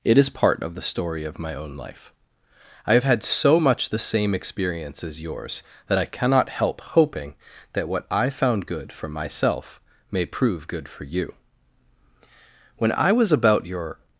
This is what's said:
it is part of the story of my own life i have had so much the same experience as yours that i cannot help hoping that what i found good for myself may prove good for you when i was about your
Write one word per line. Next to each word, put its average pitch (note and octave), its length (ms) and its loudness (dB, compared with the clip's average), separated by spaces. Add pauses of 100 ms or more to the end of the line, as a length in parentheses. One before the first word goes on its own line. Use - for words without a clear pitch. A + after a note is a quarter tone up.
it A2+ 140 6
is C#3 120 6
part - 340 2
of E2+ 120 -6
the E2+ 60 -8
story E2 440 -4
of D#2 140 -8
my D#2+ 140 -6
own D2 240 -8
life - 340 -14 (760)
i G#2+ 80 4
have B2 80 4
had B2 200 2
so - 360 4
much C#3+ 320 2
the G#2+ 100 -2
same G#2 340 0
experience E2+ 720 -4
as D#2 180 -8
yours D2 400 -4 (280)
that F#2+ 100 2
i F#2 80 0
cannot C3 440 2
help - 320 -2
hoping D#2+ 520 0 (400)
that E2+ 160 -2
what F2+ 220 -2
i A2 180 2
found A#2+ 380 0
good D#2+ 260 -8
for - 160 -10
myself D#2 720 -4 (320)
may F#2 140 0
prove F2 420 -2
good D#2 220 -8
for - 160 -12
you E2 280 -4 (1400)
when A2 140 2
i F3 220 2
was A3+ 180 4
about A2 340 4
your E2+ 320 -8 (220)